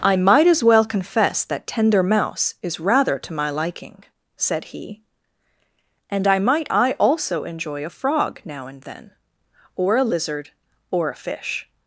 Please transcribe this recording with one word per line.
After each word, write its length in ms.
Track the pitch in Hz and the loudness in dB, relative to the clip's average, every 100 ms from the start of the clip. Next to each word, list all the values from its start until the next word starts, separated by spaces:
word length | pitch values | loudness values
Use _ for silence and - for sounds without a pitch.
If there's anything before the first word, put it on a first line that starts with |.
"I 120 | 196 | 2
might 320 | 190 185 240 339 | 4 6 6 6
as 160 | 339 | 4
well 200 | 226 226 | 6 6
confess 600 | 220 202 - 233 175 - | 4 -4 -2 0 0 0
that 240 | - 147 - | -6 -6 -4
tender 340 | - 220 208 | 0 4 4
Mouse 540 | 180 214 151 - - - | 2 0 0 -4 -6 -4
is 160 | 180 160 | -8 -4
rather 400 | 170 247 226 139 | 0 2 2 -4
to 140 | - | -6
my 160 | 160 147 | -4 -4
liking," 540 | 143 165 - - - - _ _ | -2 -6 -8 -18 -20 -20 _ _
said 300 | _ - 160 | _ -4 -4
he, 380 | - 147 - 214 _ _ _ _ _ _ _ _ _ _ _ | -6 -12 -12 -14 _ _ _ _ _ _ _ _ _ _ _
"and 180 | 202 196 | 0 2
I 120 | 190 | 2
might 300 | 202 311 - | 2 0 0
I 200 | 196 269 | 0 0
also 500 | - 220 311 - 165 | 2 2 2 -2 -4
enjoy 400 | - 165 156 147 | -4 -8 -8 -6
a 60 | 151 | -8
Frog 520 | - 269 311 143 - 160 | -4 -2 0 -2 -4 -12
now 220 | 143 131 | -10 -12
and 140 | 135 | -14
then, 300 | 135 - - _ _ _ _ _ _ - | -14 -14 -18 _ _ _ _ _ _ -2
or 200 | 180 233 | 0 2
a 80 | |
Lizard 460 | 240 170 - 147 143 _ _ _ _ | 2 0 -2 -8 -10 _ _ _ _
or 180 | 180 151 | -2 -2
a 60 | - | -4
fish." 520 | - - - - - _ | -8 -6 -6 -8 -10 _